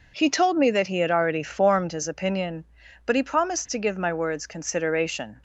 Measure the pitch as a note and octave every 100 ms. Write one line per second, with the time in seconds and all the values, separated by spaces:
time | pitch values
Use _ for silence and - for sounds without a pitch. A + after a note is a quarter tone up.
0 | _ - D#4 D4+ F#4 F4 C4 G#3 F#3+ F3+
1 | E3 E3+ E3 D#3+ D3+ - G3 F#3+ F3 D#3+
2 | D#3 D#3 F#3+ F#3+ F3 E3 D#3+ _ - -
3 | - B3 C4 D4+ F4+ F4 - A#3+ G#3 F#3+
4 | F3+ E3 D#3+ D#3 - E3 D#3 F3 D#3+ D#3+
5 | E3 - A2+ A#2+